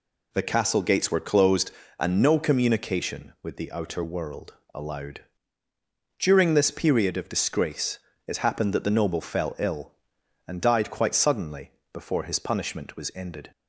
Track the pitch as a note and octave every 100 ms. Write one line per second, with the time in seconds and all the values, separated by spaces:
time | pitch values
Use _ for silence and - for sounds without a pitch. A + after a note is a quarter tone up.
0 | _ _ _ G2+ - A#2 G#2+ G#2+ F#2 G2
1 | - E2 - G#2 F#2+ F#2+ - - - -
2 | F2+ F#2 C3+ D#3 D#3 C3 B2 A2 - F2+
3 | - D2 C#2+ _ E2+ - D2+ E2 E2 -
4 | E2 F2 D#2 D2 D2+ _ _ - D2+ D2
5 | C#2+ D2 _ _ _ _ _ _ _ _
6 | _ _ F#3 F#3+ F3 D#3 C#3+ - D#3+ B2
7 | G2 F2+ - - - - E2 - - -
8 | _ _ - - A#2+ - G#2 F#2+ G2+ G#2+
9 | G2+ E2+ - F#2 D#2 - G2 D#2 C#2+ _
10 | _ _ _ _ - F2+ A#2+ A#2 G#2+ -
11 | A2 - D3+ A#2+ D#2+ C#2+ C#2 _ _ E2+
12 | - F2+ D#2+ E2 - G#2+ - E2 C#2+ -
13 | D2 F#2 F#2 D#2+ - _